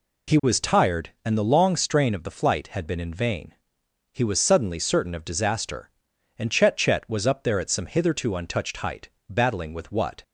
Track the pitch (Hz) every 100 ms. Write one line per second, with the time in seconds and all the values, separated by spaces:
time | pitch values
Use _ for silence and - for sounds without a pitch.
0 | _ _ - 151 135 - - 202 113 85
1 | 80 _ 113 110 107 147 190 170 - 147
2 | 131 98 80 - 143 85 - 101 82 87
3 | 85 85 120 90 - _ _ _ _ _
4 | _ - 117 95 - 190 101 85 - 175
5 | 87 85 80 82 104 110 - 64 - _
6 | _ _ _ - 117 - 208 - - 90
7 | - 110 113 135 123 101 80 - 85 160
8 | 170 151 120 90 85 110 - - 90 60
9 | - _ - 101 127 98 78 82 - 101
10 | 73 - _